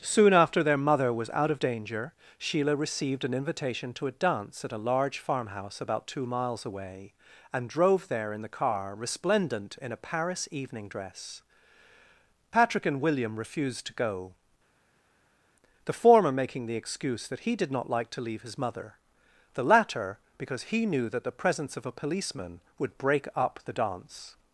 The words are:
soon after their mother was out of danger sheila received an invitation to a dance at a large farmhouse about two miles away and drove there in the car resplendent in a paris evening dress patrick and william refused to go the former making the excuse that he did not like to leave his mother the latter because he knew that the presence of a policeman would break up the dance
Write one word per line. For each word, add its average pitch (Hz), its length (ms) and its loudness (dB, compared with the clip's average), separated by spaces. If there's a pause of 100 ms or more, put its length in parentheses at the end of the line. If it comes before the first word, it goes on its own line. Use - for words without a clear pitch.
soon 208 320 8
after 170 300 6
their 147 160 4
mother 139 340 4
was 113 160 -4
out 151 220 0
of 139 100 -2
danger 117 540 -4 (240)
sheila 147 400 0
received 139 480 -4
an 123 80 -2
invitation 135 600 -4
to 147 120 -6
a 131 60 -4
dance 127 500 -2
at - 80 -8
a 113 60 -6
large 127 420 0
farmhouse 101 640 -6
about 110 260 -4
two 135 180 -6
miles 123 400 -4
away 98 460 -10 (420)
and 123 160 -4
drove 180 380 4
there 110 240 -2
in 107 100 -6
the 110 60 -8
car 101 480 -2
resplendent 123 840 -2
in 127 100 -8
a 117 60 -6
paris 170 520 -6
evening 123 380 -8
dress - 540 -12 (1080)
patrick - 360 2
and 143 160 0
william 127 340 0
refused 120 520 -4
to - 60 -12
go 92 420 -4 (1500)
the - 80 -4
former 220 380 8
making 131 360 -4
the 113 100 -2
excuse 117 500 -6
that - 140 -8
he 233 160 -2
did 156 160 -2
not 131 180 -2
like 117 200 0
to 139 100 -10
leave 113 220 -6
his 110 140 -14
mother 117 380 -6 (600)
the 123 100 -2
latter 131 540 4 (200)
because 131 240 -6
he 226 240 0
knew 131 220 0
that 120 160 -4
the 127 80 -4
presence 165 420 -2
of - 100 -8
a 127 80 -6
policeman 139 680 -6 (180)
would - 200 -4
break 139 360 2
up 127 300 0
the - 80 -8
dance - 640 -6 (160)